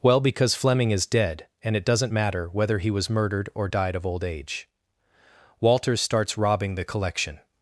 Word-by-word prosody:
"Well, 125 Hz, 0 st, +7 dB
because 130 Hz, -4 st, +3 dB
Fleming 125 Hz, -3 st, +3 dB
is 95 Hz, -4 st, +2 dB
dead 105 Hz, -10 st, 0 dB, 0.2 s
and 110 Hz, -1 st, -1 dB
it 100 Hz, -4 st, -1 dB
doesn't 120 Hz, 0 st, +2 dB
matter 100 Hz, -6 st, -1 dB
whether 105 Hz, +3 st, 0 dB
he 105 Hz, +4 st, -1 dB
was 100 Hz, 0 st, -1 dB
murdered 105 Hz, -2 st, -1 dB
or 105 Hz, -1 st, -3 dB
died 95 Hz, -1 st, -1 dB
of 90 Hz, +1 st, -6 dB
old 90 Hz, 0 st, -4 dB
age 80 Hz, -5 st, -6 dB, 0.9 s
Walters 120 Hz, 0 st, +4 dB
starts 110 Hz, -1 st, +1 dB
robbing 105 Hz, -2 st, +1 dB
the 90 Hz, -, -4 dB
collection. 95 Hz, -3 st, -3 dB
105 Hz, 180 wpm, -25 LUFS, 95-115 Hz, 0.9 s, Well